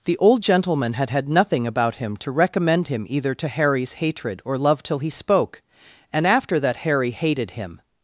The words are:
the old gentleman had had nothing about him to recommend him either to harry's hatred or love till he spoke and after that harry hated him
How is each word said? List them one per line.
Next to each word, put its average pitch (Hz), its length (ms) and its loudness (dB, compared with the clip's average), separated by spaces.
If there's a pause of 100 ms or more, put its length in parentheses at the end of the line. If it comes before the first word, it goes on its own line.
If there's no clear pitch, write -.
the 175 120 0
old 220 240 6
gentleman 175 540 2
had 127 160 -2
had 139 180 -2
nothing 151 400 2
about 117 280 0
him 107 220 -6
to - 140 -8
recommend 170 560 2
him 113 220 -4
either 135 240 -2
to 151 160 -6
harry's 135 440 0
hatred 156 520 -4
or 135 120 -4
love 143 240 2
till 143 180 -4
he 151 100 -4
spoke - 520 -2 (480)
and 156 160 0
after 202 340 2
that 131 180 -2
harry 135 340 0
hated 135 400 -2
him 90 300 -12 (220)